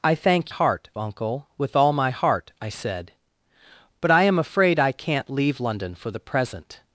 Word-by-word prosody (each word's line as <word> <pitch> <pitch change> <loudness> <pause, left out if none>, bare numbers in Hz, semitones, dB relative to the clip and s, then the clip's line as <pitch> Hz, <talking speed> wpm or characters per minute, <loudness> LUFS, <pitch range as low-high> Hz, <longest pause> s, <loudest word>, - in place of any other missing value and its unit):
"I 160 0 +4
thank 175 +1 +2
heart, - - -1
uncle, 110 +5 -6
with 140 0 -4
all 140 +1 +6
my 135 -3 +1
heart," 130 - -1
I 110 - -7
said. 90 -4 -7 0.9
"But 170 - +2
I 165 +2 +8
am 195 -3 +4
afraid 175 0 +3
I 135 -2 +3
can't 140 +1 -3
leave 140 0 -1
London 105 -7 -5
for 90 - -9
the - - -9
present." - - -5
140 Hz, 180 wpm, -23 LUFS, 110-160 Hz, 0.9 s, I